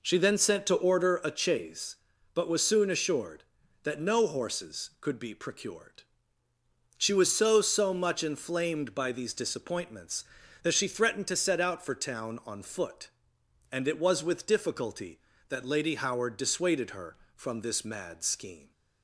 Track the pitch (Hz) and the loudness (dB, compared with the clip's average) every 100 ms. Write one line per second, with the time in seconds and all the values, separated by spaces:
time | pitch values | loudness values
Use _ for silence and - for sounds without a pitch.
0 | - 180 190 208 - 202 - 180 180 185 | 2 4 4 4 4 2 2 4 4 4
1 | 180 175 151 - - 135 82 80 - - | 4 2 -2 -2 0 0 -2 -10 -12 -12
2 | _ _ _ - 165 165 - 214 202 170 | _ _ _ -4 0 0 4 4 4 2
3 | - 147 92 78 - _ _ _ 147 147 | 0 0 -2 -12 -20 _ _ _ -6 -2
4 | 170 226 208 135 107 - 85 - - _ | 2 4 4 2 -2 -4 -6 -10 -12 _
5 | 147 123 117 101 - - 110 85 - - | -4 -4 -8 -8 -10 -8 -10 -12 -18 -20
6 | _ _ _ _ _ _ _ _ _ _ | _ _ _ _ _ _ _ _ _ _
7 | - 196 180 - 220 220 208 - 196 185 | 2 4 4 4 6 6 6 2 2 2
8 | 175 160 160 143 - 170 170 156 127 139 | 0 0 -2 -4 -2 0 0 -2 -4 -2
9 | 127 123 120 - 120 - - 175 175 104 | -2 -2 -6 -4 -4 -6 -4 -4 -4 -12
10 | 85 - - - - - 170 - 202 - | -8 -8 -8 -20 -20 -4 0 2 0 2
11 | 226 202 196 180 - 170 180 170 - 131 | 0 2 -2 0 2 2 2 -2 -6 -4
12 | - 120 113 117 - 101 95 - 160 - | -4 -4 -6 -8 -10 -12 -10 -4 -4 -4
13 | - _ _ _ _ _ _ 131 131 156 | -20 _ _ _ _ _ _ -2 0 2
14 | 175 175 160 175 - 214 175 - 117 - | 2 2 0 -2 2 2 2 -2 -6 -6
15 | 92 - _ _ _ 131 127 151 156 143 | -12 -12 _ _ _ -8 0 0 0 0
16 | 135 123 123 104 135 - 180 151 113 101 | -2 0 -2 -2 -2 0 2 2 -2 -8
17 | 85 - - - 135 113 113 110 107 107 | -12 -16 -20 -10 -6 -4 -2 -2 -4 -10
18 | 87 82 - - 98 82 71 _ _ _ | -10 -4 -4 -4 -6 -16 -20 _ _ _